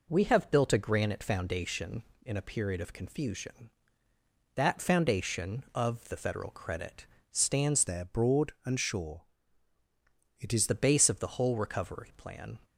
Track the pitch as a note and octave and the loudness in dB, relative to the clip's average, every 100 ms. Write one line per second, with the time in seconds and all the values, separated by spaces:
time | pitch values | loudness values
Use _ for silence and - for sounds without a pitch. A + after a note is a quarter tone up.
0 | _ E3 G#3 A3 - D3 C3 A#2 G#2+ G#2+ | _ 0 4 4 4 4 6 2 4 2
1 | G#2+ G2 - G2 F2+ F2+ E2+ - E2+ A2 | 2 -2 -2 0 0 -2 -2 -6 -6 -8
2 | - _ C3 G2+ - A#2 G2+ F2+ E2+ - | -10 _ -6 -6 -4 -4 -2 -2 -6 -8
3 | F#2+ - C3+ F#2 - - A2+ _ _ _ | -10 -6 -4 -6 -10 -14 -20 _ _ _
4 | _ _ _ _ _ - D3+ - - F3+ | _ _ _ _ _ 0 0 0 2 4
5 | D3+ F#2+ - - F2+ A#2 - B2+ A#2+ A#2+ | 4 2 0 -6 -4 -8 -6 -2 -2 -2
6 | - F2+ F2+ F#2+ F#2 - - E2 - - | -8 -6 -4 -4 -8 -10 -6 -6 -6 -14
7 | - _ _ - - C#3 C#3+ C#3+ - F2 | -20 _ _ -2 2 2 2 2 0 -2
8 | F2+ A2+ A#2+ C#3 D3+ - B2+ B2+ - G2 | -4 0 4 4 2 -4 -4 -2 -2 -4
9 | D#2 E2 _ _ _ _ _ _ _ _ | -6 -12 _ _ _ _ _ _ _ _
10 | _ _ _ _ G#2 A2 - G#2+ C3 D3 | _ _ _ _ -2 0 0 2 4 6
11 | - G#2+ - - B2+ A#2 G#2 - F#2 - | 4 2 -6 -2 0 0 -2 -4 -6 -8
12 | - - F#2 - G#2 A2+ _ | -14 -16 -14 -12 -12 -14 _